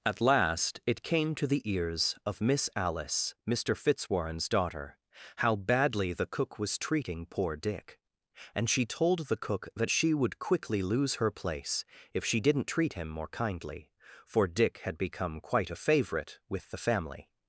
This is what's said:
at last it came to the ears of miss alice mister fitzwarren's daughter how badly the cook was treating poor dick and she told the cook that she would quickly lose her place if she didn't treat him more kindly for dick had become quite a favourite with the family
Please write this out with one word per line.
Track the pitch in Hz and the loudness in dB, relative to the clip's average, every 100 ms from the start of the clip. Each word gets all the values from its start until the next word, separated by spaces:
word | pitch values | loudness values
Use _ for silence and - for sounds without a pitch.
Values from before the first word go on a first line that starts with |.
at | 107 101 | -2 2
last | 117 135 85 82 - - - | 4 6 4 2 -2 -2 -2
it | 113 | -2
came | - 165 156 | 0 0 0
to | 151 139 | -2 0
the | 143 | 0
ears | 104 92 85 82 - - | 0 0 0 0 -2 -2
of | - - | -6 0
miss | 113 143 - | 0 2 0
alice | 110 90 82 71 - - - | 0 0 -2 -4 -4 -4 -6
mister | - 117 - | -4 -2 0
fitzwarren's | 107 - 139 - 95 80 80 - | 0 2 0 0 -2 -2 -6 0
daughter | 104 87 76 69 - _ - - - | 0 0 -4 -10 -14 _ -20 -20 -2
how | 120 104 | 0 0
badly | 95 123 139 104 92 | 2 2 2 2 -2
the | 87 | 0
cook | 92 - 139 - | -2 -2 -4 -2
was | 104 - | -4 -4
treating | - 156 127 82 82 | -2 -2 -2 -6 -4
poor | - 90 | -2 -2
dick | 78 104 92 - - _ _ _ - - | 0 -4 -4 -12 -20 _ _ _ -20 -8
and | - 113 | -4 0
she | - 117 | 0 0
told | - 170 180 151 | 2 2 2 0
the | 110 | -2
cook | - 101 - - | 0 -2 -4 -4
that | 113 | 0
she | - 160 | 2 2
would | 156 120 - | 2 0 0
quickly | - 175 - 107 | 0 0 2 0
lose | 92 123 139 - | 2 2 0 0
her | 110 | 0
place | - 92 73 - - - - - | 0 -4 -4 -4 -6 -8 -20 -6
if | 92 | -4
she | - 117 | 0 2
didn't | 117 143 110 | 4 2 0
treat | - 165 | 0 0
him | - 80 | -2 -6
more | 78 80 | -6 -6
kindly | - 113 87 76 78 - _ - - | -4 -4 -2 -8 -10 -14 _ -20 -20
for | - 110 95 | 0 2 4
dick | 87 113 - | 4 2 2
had | - 82 | -6 -2
become | 92 - 90 78 | -4 -2 -4 -4
quite | - 110 85 | 0 0 0
a | 85 | -4
favourite | - 156 113 80 - - _ | 2 2 4 -2 -4 -16 _
with | 95 - | -8 -6
the | - | -4
family | - 110 78 - - _ | 0 0 -2 -10 -16 _